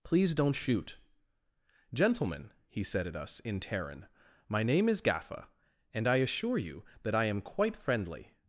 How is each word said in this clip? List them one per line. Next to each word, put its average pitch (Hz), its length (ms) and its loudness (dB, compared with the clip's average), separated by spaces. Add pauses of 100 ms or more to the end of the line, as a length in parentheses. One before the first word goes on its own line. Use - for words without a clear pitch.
"Please 175 320 4
don't 143 180 4
shoot, - 440 -2 (960)
gentlemen," 117 600 0 (140)
he - 160 -4
said 92 260 -2
at 82 80 -8
us 76 240 -8
in 101 200 -4
Terran. 73 480 -6 (400)
"My 107 160 0
name 165 240 2
is 214 140 0
Gaffa, - 460 -2 (460)
and 113 140 0
I 127 100 4
assure 220 400 0
you 82 260 -6 (200)
that 107 120 0
I 110 100 4
am 101 160 0
quite - 340 -2
friendly." 87 580 -4 (140)